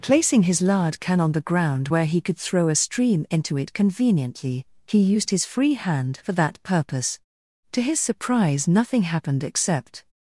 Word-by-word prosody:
Placing 280 Hz, -5 st, +4 dB
his 180 Hz, 0 st, +2 dB
lard 185 Hz, -5 st, +1 dB
can 180 Hz, -1 st, 0 dB
on 160 Hz, -1 st, +1 dB
the 155 Hz, -2 st, -3 dB
ground 150 Hz, -6 st, -1 dB
where 165 Hz, +2 st, +1 dB
he 170 Hz, +3 st, 0 dB
could 185 Hz, +3 st, -4 dB
throw 175 Hz, -2 st, 0 dB
a 155 Hz, -, +1 dB
stream 210 Hz, -1 st, +1 dB
into 160 Hz, -3 st, -1 dB
it 135 Hz, -, -6 dB
conveniently, 170 Hz, -, -1 dB, 0.2 s
he 215 Hz, -, +3 dB
used 200 Hz, +1 st, +2 dB
his 190 Hz, -3 st, +1 dB
free 275 Hz, +4 st, +1 dB
hand 145 Hz, -, -3 dB
for -, -, -5 dB
that 170 Hz, -5 st, -1 dB
purpose. 145 Hz, -8 st, -2 dB, 0.5 s
To 250 Hz, -, 0 dB
his 305 Hz, +5 st, 0 dB
surprise, 205 Hz, -, 0 dB
nothing 230 Hz, +5 st, +3 dB
happened 155 Hz, -5 st, -3 dB
except -, -, -2 dB
175 Hz, 175 wpm, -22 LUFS, 150-210 Hz, 0.5 s, Placing